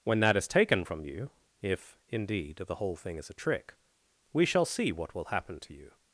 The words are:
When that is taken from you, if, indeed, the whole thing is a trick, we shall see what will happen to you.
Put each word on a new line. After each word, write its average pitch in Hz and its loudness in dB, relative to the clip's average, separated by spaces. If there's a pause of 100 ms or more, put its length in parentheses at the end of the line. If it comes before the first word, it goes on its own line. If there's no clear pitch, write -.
When 110 4
that 107 6
is 98 2
taken 165 4
from 78 -6
you, 78 -8 (320)
if, - -2 (100)
indeed, 98 -4
the 85 -4
whole 92 -2
thing 82 -8
is 78 -12
a 98 -16
trick, - -4 (580)
we 165 4
shall 175 4
see 175 -2
what 80 -6
will 90 -6
happen 90 -4
to - -16
you. 71 -18 (220)